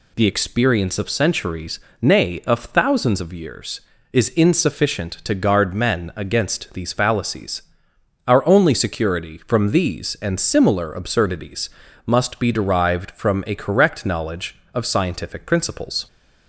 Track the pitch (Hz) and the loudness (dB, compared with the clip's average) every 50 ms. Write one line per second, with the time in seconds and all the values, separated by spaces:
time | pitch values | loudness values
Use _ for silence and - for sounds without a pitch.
0 | _ _ _ - 113 101 - - - - - 117 120 131 123 107 95 92 - - | _ _ _ 2 2 2 2 -2 -8 -4 -2 2 2 4 4 2 0 0 -2 -4
1 | - - - - 139 170 170 - - 90 82 80 80 82 - - - _ _ _ | -4 -6 -2 0 2 2 2 0 -4 -6 -6 -6 -10 -10 -12 -14 -16 _ _ _
2 | - 131 190 214 123 87 87 80 - - 120 - - - - 175 180 269 285 240 | 2 4 4 4 2 0 -4 -6 0 -2 -2 -2 -2 -2 0 0 2 2 0 0
3 | - 127 101 85 90 80 87 85 80 71 60 - - - - - _ _ _ _ | 2 0 0 0 -4 -8 -8 -10 -10 -12 -12 -14 -14 -14 -14 -14 _ _ _ _
4 | _ _ - 131 113 - - 165 160 175 170 - - 147 - - 151 139 - - | _ _ 0 0 0 2 2 4 4 4 4 4 0 0 2 2 0 0 0 -6
5 | 85 82 - - - - 107 92 95 101 101 101 101 92 87 104 120 117 95 85 | -6 -8 -10 -10 -4 -4 -4 0 2 2 4 4 2 2 0 -2 0 0 -2 -2
6 | 85 82 - - 101 95 113 117 101 87 - - - - - - 87 - - - | -6 -10 -8 -8 -6 0 0 0 0 0 -6 -10 -10 -12 -10 -10 -10 -8 -4 -2
7 | 104 107 113 98 92 - - 62 55 - - - - _ _ _ _ _ _ _ | 0 0 0 0 -2 -6 -10 -10 -12 -12 -12 -12 -14 _ _ _ _ _ _ _
8 | _ _ _ _ _ - 123 135 - 151 190 202 190 160 120 - - 104 - - | _ _ _ _ _ 4 4 4 6 6 6 6 6 4 4 2 0 -4 -2 0
9 | 117 101 90 85 82 80 80 82 - - 120 107 104 104 117 170 185 123 80 - | 0 0 0 -2 -4 -8 -16 -18 -2 0 2 4 4 4 4 2 2 2 -2 -4
10 | - - - - 104 101 92 - - - - 294 269 165 104 90 85 78 - 90 | -8 -10 -10 -6 -4 -4 -2 -2 -2 2 4 6 6 6 4 2 -2 -6 -8 -10
11 | 90 - - 117 107 92 90 78 90 - - - - - - - - - - - | -8 -2 0 2 2 2 0 -6 -8 -14 -10 -12 -12 -12 -12 -20 -20 -20 -20 -12
12 | _ - 117 123 131 - - _ 123 120 110 113 101 95 95 90 87 87 90 90 | _ 0 2 2 0 -2 -4 _ -2 0 0 0 0 2 2 2 2 2 0 -2
13 | 90 - - - - 110 95 98 92 - 104 - - - 101 117 147 165 - - | -4 -10 -16 -2 -2 0 0 0 -2 -4 -8 -6 -4 -2 2 2 2 2 0 -6
14 | - 98 87 82 80 80 - - - - - _ _ _ _ 123 113 - - 107 | -4 -4 -4 -2 -4 -6 -8 -8 -10 -12 -14 _ _ _ _ -6 -4 -2 -2 0
15 | 95 90 85 - - - - 85 - - 170 170 - - - - - - - - | 0 -2 -4 -6 -8 -10 -10 -14 -2 0 0 0 0 -4 -8 -10 -12 -6 -6 -8
16 | - _ _ _ _ _ _ _ _ | -8 _ _ _ _ _ _ _ _